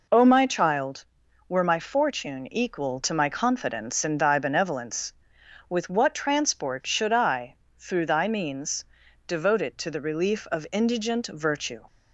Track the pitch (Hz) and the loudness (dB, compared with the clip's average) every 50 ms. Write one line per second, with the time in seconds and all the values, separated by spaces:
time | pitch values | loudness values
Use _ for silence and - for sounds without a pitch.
0 | _ _ 208 233 247 254 254 262 269 262 - - 180 160 147 139 135 135 135 - | _ _ 6 8 8 8 8 8 6 2 2 2 2 2 2 0 -2 -6 -8 -12
1 | - _ _ _ _ _ _ _ _ _ 180 185 180 175 165 165 - - - 277 | -18 _ _ _ _ _ _ _ _ _ 0 2 2 2 2 0 -2 -2 0 2
2 | 302 294 - - - 151 139 131 131 - - 226 247 240 - - 143 135 127 131 | 2 2 -2 -4 -8 -8 -10 -10 -10 -6 -2 -2 -2 -2 -4 -4 -4 -4 -4 -4
3 | - - 165 156 147 147 - - 226 247 254 240 - 127 - 110 107 120 - - | -4 -2 0 2 0 0 0 0 0 0 0 0 -2 -6 -6 -4 -8 -6 -6 -4
4 | 170 156 151 143 160 147 143 147 139 139 139 165 196 180 147 127 120 117 - - | -2 -2 0 2 4 4 4 2 2 2 2 2 0 0 -2 -6 -6 -8 -10 -10
5 | - - _ _ _ _ _ _ _ - - - _ _ 175 180 170 - 180 202 | -10 -10 _ _ _ _ _ _ _ -20 -20 -20 _ _ -4 -4 -4 0 2 2
6 | 254 302 - - - 277 285 294 302 - - _ 151 135 127 131 - - - - | 2 2 0 -2 -2 0 0 2 0 -2 -4 _ -4 -6 -6 -6 -4 -4 -2 -2
7 | 220 214 226 240 233 170 131 123 123 127 - _ _ _ _ _ - - 196 175 | 0 2 2 2 4 2 0 0 -4 -10 -16 _ _ _ _ _ -8 -2 -2 -2
8 | 165 151 156 156 175 214 226 208 180 143 135 135 151 - - - - _ _ _ | 2 2 2 2 2 0 -2 -2 -2 -4 -6 -6 -6 -6 -8 -8 -10 _ _ _
9 | _ - _ _ _ - 175 160 156 196 220 208 165 123 _ - - 170 147 156 | _ -20 _ _ _ -6 -6 0 2 2 2 2 0 -4 _ -8 -10 -8 -8 -6
10 | 131 156 156 156 180 202 220 214 - - - 160 151 - - 208 233 233 240 233 | -6 -4 -2 -2 0 0 -2 -4 -4 -6 -6 -6 -6 -6 -2 0 0 0 0 -2
11 | 208 233 233 240 233 - 160 151 156 156 147 143 - - 123 113 - - _ _ | -2 -2 -4 -4 -4 -6 -10 -2 -2 -2 -2 -2 -6 -10 -10 -12 -16 -20 _ _
12 | _ _ | _ _